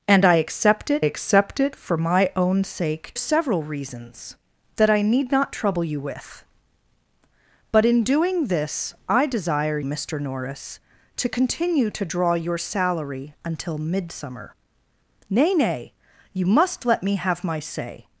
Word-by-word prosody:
And 195 -1 +7
I 175 -2 +8
accept 210 +6 +2
it 150 +1 +2
accept 200 - +2
it 275 0 +1
for 170 - -3
my 180 +4 +3
own 185 +1 +2
sake 160 -4 -5
several 245 - +1
reasons 130 -6 -9 0.4
that 215 0 +5
I 210 -1 +4
need 245 +5 +1
not 275 +1 +2
trouble 190 -6 -1
you 150 -3 -4
with. 140 0 -10 1.3
But 220 0 +6
in 235 -1 +4
doing 320 - +1
this, 150 -4 -1
I 255 +5 +4
desire 155 - -1
Mister 145 +2 -3
Norris, 135 0 -7 0.4
to 245 - 0
continue 255 0 0
to 200 - -4
draw 175 0 0
your 170 0 -2
salary 150 -7 -2
until 165 -1 -5
Midsummer: 155 -6 -6 0.7
nay, 290 - +3
nay, 305 - 0 0.4
you 185 -2 -2
must 315 - +3
let 230 -6 +3
me 200 +1 0
have 180 -1 -2
my 165 -4 -3
say. 150 - -7
180 Hz, 145 wpm, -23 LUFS, 155-230 Hz, 1.3 s, I